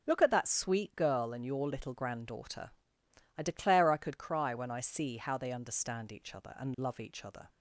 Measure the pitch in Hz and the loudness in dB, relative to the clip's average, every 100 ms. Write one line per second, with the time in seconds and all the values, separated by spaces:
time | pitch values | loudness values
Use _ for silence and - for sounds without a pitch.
0 | - 330 285 202 - - - 190 208 - | 0 6 6 6 2 -2 2 2 0 2
1 | 156 131 117 120 123 139 143 131 135 123 | 4 4 0 -4 -4 -2 -2 -2 -6 -4
2 | 127 117 113 113 113 - - - _ _ | -4 -4 -6 -10 -10 -10 -12 -14 _ _
3 | _ - _ - 156 - 208 185 165 151 | _ -20 _ -4 -4 0 6 8 8 4
4 | - 135 - 160 143 120 123 120 - - | 0 -8 -4 0 0 -2 -4 -4 -6 -4
5 | 143 113 - 131 131 123 120 - - 117 | -4 -4 -4 -2 -2 -6 -6 -4 -4 -6
6 | 110 107 - 95 - - 135 127 131 - | -8 -12 -14 -14 -14 -8 -6 -2 -4 -4
7 | 110 - 101 - - _ | -12 -12 -14 -14 -20 _